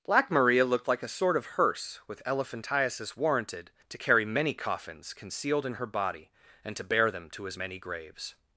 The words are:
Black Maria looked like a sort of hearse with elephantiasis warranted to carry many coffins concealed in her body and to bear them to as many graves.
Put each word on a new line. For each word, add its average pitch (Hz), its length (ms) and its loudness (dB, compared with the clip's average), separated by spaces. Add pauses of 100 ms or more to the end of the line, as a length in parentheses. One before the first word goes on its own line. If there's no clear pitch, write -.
Black 196 280 2
Maria 127 340 6
looked 123 220 0
like 123 160 0
a 113 140 -10
sort 180 200 2
of - 200 -4
hearse - 500 0
with - 180 -10
elephantiasis 131 880 -2
warranted 117 540 -2 (200)
to - 100 -14
carry 113 260 4
many 127 300 0
coffins 85 580 -6
concealed 143 540 -4
in 123 80 -4
her 117 120 -6
body 95 440 -4 (340)
and 107 140 -8
to 117 60 -8
bear 113 260 4
them 87 220 -10
to 101 140 -10
as 92 120 -8
many 92 240 -8
graves. 82 560 -10 (200)